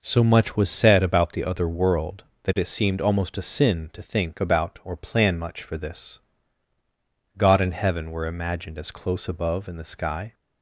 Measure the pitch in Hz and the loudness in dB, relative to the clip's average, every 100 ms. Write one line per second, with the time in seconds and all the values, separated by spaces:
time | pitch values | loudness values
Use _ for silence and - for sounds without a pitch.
0 | - 123 117 113 - - 98 - 110 98 | 0 2 6 6 4 0 -2 4 6 6
1 | 92 90 82 - 76 92 87 82 92 85 | 4 2 0 -2 -4 -2 -4 0 0 0
2 | 78 98 _ _ - 95 90 - 104 95 | -2 -10 _ _ -4 -2 -2 0 0 2
3 | 104 101 90 - - - 139 82 78 - | 2 2 0 -4 -6 2 2 2 -6 -14
4 | - 110 85 - 90 85 82 - 92 87 | -4 -2 -2 -4 0 0 0 -8 -12 -12
5 | - 117 104 85 85 - - 80 76 - | -4 2 2 2 -6 -10 -10 -8 -8 -10
6 | - - _ _ _ _ _ _ _ _ | -16 -20 _ _ _ _ _ _ _ _
7 | _ _ _ 98 101 95 92 85 98 85 | _ _ _ 2 6 6 4 0 -2 -2
8 | 80 82 80 85 85 87 85 80 78 - | -6 -6 -6 -4 -4 -4 -6 -10 -10 -6
9 | 95 90 - 85 85 87 95 82 82 - | -4 -4 -4 -4 -2 -2 -6 -12 -12 -6
10 | 82 78 107 _ _ _ | -6 -4 -8 _ _ _